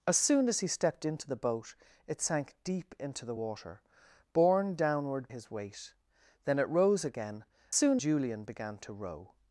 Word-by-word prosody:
As 180 - +7
soon 275 -3 +6
as 225 -3 +2
he 190 - -1
stepped 165 -2 0
into 155 -1 -4
the 135 - -4
boat, 115 -2 -4 0.3
it 150 -1 -6
sank 150 -4 -1
deep 185 -3 -6
into 135 -3 -8
the 120 0 -6
water, 110 -2 -8 0.5
borne 185 +3 +5
downward 145 -5 -1
his 120 -4 -14
weight; 105 -2 -10 0.5
then 140 0 +1
it - - +2
rose 185 +2 +4
again 110 -6 -7 0.3
soon 275 -3 +5
Julian 135 - 0
began 105 0 -9
to 105 - -13
row. 95 -7 -12
140 Hz, 170 wpm, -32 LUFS, 115-175 Hz, 0.5 s, As